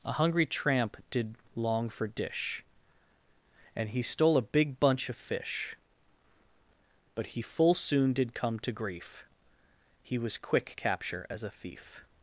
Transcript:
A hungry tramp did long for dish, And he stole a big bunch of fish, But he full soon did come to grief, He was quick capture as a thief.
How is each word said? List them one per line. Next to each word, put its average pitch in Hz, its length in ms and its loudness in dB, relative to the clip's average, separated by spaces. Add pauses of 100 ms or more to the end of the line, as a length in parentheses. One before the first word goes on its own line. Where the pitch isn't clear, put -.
A 117 100 -4
hungry 165 320 2
tramp 131 520 0 (120)
did 113 260 -2 (200)
long 113 340 0
for 110 180 -4
dish, - 560 -4 (1120)
And 107 140 -2
he 120 120 -2
stole 160 360 4
a 127 40 6
big 147 380 0
bunch 131 300 4
of 123 60 -6
fish, - 600 -6 (1400)
But 113 120 -4
he - 140 -6
full 165 320 4
soon 135 400 2
did 123 200 0
come 117 260 -2
to - 120 -4
grief, 101 560 -8 (760)
He 127 140 -4
was 117 200 -2
quick - 400 0
capture - 520 -2
as 101 140 -6
a 104 80 -4
thief. - 540 -14 (180)